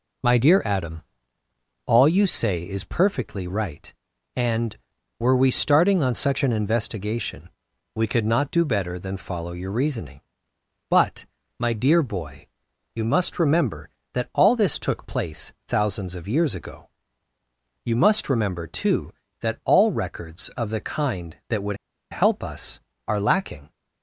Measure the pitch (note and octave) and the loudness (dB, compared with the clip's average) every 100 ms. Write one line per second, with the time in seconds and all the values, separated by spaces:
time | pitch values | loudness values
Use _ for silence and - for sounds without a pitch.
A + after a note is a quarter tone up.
0 | _ _ B2 B2 C3 F#3 G#2+ G2 E2 E2 | _ _ 2 4 4 4 2 -2 -2 -10
1 | _ _ _ _ _ _ _ _ - A#2 | _ _ _ _ _ _ _ _ 2 4
2 | C#3+ F3+ G#3 - A2 F2 F2+ G2 - - | 6 4 2 2 0 0 -4 -6 -6 0
3 | G3 - - G2+ F2+ G2+ G2+ D2+ - _ | 0 0 -6 -6 -4 -2 -4 -6 -18 _
4 | _ _ _ - A#2+ A2+ A#2 - _ _ | _ _ _ -2 0 0 -2 -6 _ _
5 | _ _ A#2+ C3 C3+ - - D3 F#3 F#3+ | _ _ 0 4 4 2 2 4 4 2
6 | C3 A#2 C#3 C3+ C3+ A2 G2+ A#2 - G2 | 0 0 -2 0 0 0 0 -2 -2 -6
7 | G#2 A2+ - E2+ E2 _ _ _ _ - | -4 -4 -6 -10 -16 _ _ _ _ -4
8 | A2 A#2+ G#2+ A#2 C#3+ E3+ D#3 G#2+ F2+ F2+ | 0 0 2 0 2 0 2 0 -2 -4
9 | F#2+ F#2+ - F2 E2+ F2 F#2 G#2+ D3+ B2 | -4 -6 -4 -4 -4 -4 -4 0 0 -2
10 | D2+ C2+ _ _ _ _ _ _ _ F3+ | -8 -12 _ _ _ _ _ _ _ 2
11 | A#2 - - _ _ _ A#2+ A2+ B2+ E3+ | 2 -4 -16 _ _ _ -2 0 2 2
12 | B2+ F#2+ D2+ - - _ _ _ _ - | 2 -4 -6 -12 -20 _ _ _ _ -4
13 | A2 D3+ F3+ - D3+ D#3+ B2+ D#2+ D2+ _ | 0 2 0 0 2 2 0 -4 -14 _
14 | _ B2+ - - F3 A#3+ G3+ - - A2+ | _ -6 -4 2 4 4 0 0 -2 -4
15 | - B2+ F2 D#2 - _ - A2 G#2 G#2 | -4 -4 -4 -6 -10 _ -4 0 0 -2
16 | F#2 F2 F2 C3+ D#3+ F#2+ - C2+ - _ | -6 -6 -2 0 0 -2 -8 -14 -20 _
17 | _ _ _ _ _ _ _ _ - A#2 | _ _ _ _ _ _ _ _ -2 2
18 | F#3 G#3+ - A#2+ G2+ E2+ E2 - G#3 B2 | 4 2 0 0 0 -2 -6 -4 0 0
19 | D2 _ _ _ A2+ A2+ - D#3 A3 B2+ | -2 _ _ _ -6 -4 2 4 4 0
20 | F#2 - E2 D#2+ - - A2 G#2+ - - | -4 -6 -12 -10 -10 -6 -4 -4 -4 -4
21 | C#3+ F#2+ E2+ - _ G#2+ G2+ G2 _ _ | -2 -2 -8 -12 _ -4 -2 -6 _ _
22 | _ - G#3 A3 E2+ D2+ - - _ _ | _ 2 2 2 -6 -6 -8 -10 _ _
23 | - G#2+ G#2 F3 F#3+ D2+ D2 _ _ _ | -4 0 2 0 -2 -12 -14 _ _ _